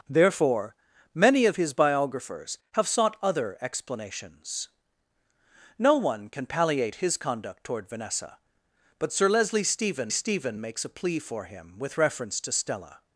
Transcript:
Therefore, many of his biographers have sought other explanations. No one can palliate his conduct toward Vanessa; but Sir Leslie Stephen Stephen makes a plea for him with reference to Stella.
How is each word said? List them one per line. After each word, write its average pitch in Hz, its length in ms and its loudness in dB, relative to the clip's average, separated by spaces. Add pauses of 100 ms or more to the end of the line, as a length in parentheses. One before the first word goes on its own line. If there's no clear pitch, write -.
Therefore, 139 640 4 (380)
many 247 320 6
of 202 100 4
his 160 180 0
biographers 139 840 0 (160)
have 214 140 2
sought 220 340 0
other 147 400 -2
explanations. 107 1080 -10 (1080)
No 277 200 6
one 113 320 -2
can 135 160 -8
palliate 147 500 0
his - 220 -2
conduct 107 460 -6
toward 110 260 -6
Vanessa; - 480 -8 (640)
but 151 120 -2
Sir 196 180 4
Leslie 214 340 2
Stephen 151 500 -2
Stephen 120 500 -2
makes 113 260 -8
a 139 40 -8
plea 170 300 -2
for 107 260 -8
him 90 340 -18
with 135 180 -6
reference 139 440 0
to 131 100 -8
Stella. 95 480 -6 (160)